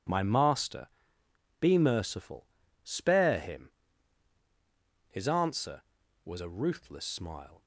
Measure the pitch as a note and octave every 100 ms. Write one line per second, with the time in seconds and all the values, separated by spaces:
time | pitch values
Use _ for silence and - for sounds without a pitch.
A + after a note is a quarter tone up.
0 | - F#2 G2 A#2+ D3 C#3 - C2+ B1+ _
1 | _ _ _ _ _ _ E3 F#3 D3 A#2
2 | G2 G#2+ - A#1+ _ _ _ _ - -
3 | - F#3+ F3 F#2+ F2+ C#2 C2+ _ _ _
4 | _ _ _ _ _ _ _ _ _ _
5 | _ G2 A2 E3+ E3 - - C#2 _ _
6 | _ _ - F2 F2 F2+ E3 - _ C#2+
7 | - - F2 D2+ C#2 D#2+